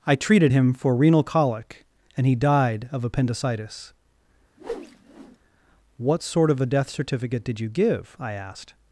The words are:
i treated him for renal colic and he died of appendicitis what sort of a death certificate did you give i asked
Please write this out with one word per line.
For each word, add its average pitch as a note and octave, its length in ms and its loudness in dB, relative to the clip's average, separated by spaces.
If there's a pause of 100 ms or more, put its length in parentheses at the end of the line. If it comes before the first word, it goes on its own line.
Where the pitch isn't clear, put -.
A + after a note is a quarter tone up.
i C#3+ 80 4
treated E3 360 4
him B2+ 240 4
for C3 220 0
renal D#3 300 4
colic B2 600 -4 (320)
and B2+ 80 0
he C3 100 4
died B2+ 580 0
of A2+ 100 -6
appendicitis B2 880 -4 (2000)
what C#3 260 -2
sort D#3+ 280 2
of C3+ 100 0
a C3 60 2
death C3+ 240 0
certificate B2 540 -4
did A2+ 140 -6
you A2 120 -6
give E3+ 500 -2
i A2+ 120 -8
asked G2 420 -14 (160)